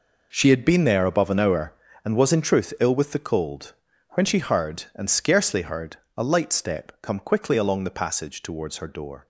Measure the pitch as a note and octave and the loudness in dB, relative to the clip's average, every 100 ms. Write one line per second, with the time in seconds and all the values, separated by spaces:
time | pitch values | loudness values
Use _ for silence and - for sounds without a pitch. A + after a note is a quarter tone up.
0 | _ _ _ - C#3 B2+ A#2 F3+ D3 G2 | _ _ _ 2 4 6 4 4 4 4
1 | F#2 F#2+ F#2+ G2 G#2 E2+ D2+ _ _ - | 2 2 2 2 2 0 -4 _ _ -12
2 | G#2+ A2 C3 E3 - D3 - - B2 C3 | -4 2 2 2 2 0 0 0 0 2
3 | C#3+ C#3+ - G#2+ D#2 C#2+ - _ _ _ | -2 -4 -2 -2 -2 -8 -16 _ _ _
4 | _ - G3 G3 - G2 D#2 E2 - - | _ -2 0 0 0 0 0 -8 -14 -8
5 | G2 - - F#3+ - G2 D#2+ E2 E2 - | -2 0 2 2 2 -2 -4 -8 -8 -14
6 | _ - B2 E3+ - - - D#2 - _ | _ -6 0 0 0 -4 -2 -6 -8 _
7 | - G2+ - G#3+ - A#2+ G2+ G2 F#2 - | -6 -6 0 -2 2 0 2 0 -4 -4
8 | E2 - D2+ - - D#2+ D#2 - D#2+ C#2+ | -6 -6 -8 -12 -10 -8 -8 -10 -12 -10
9 | C#2+ C#2 | -12 -14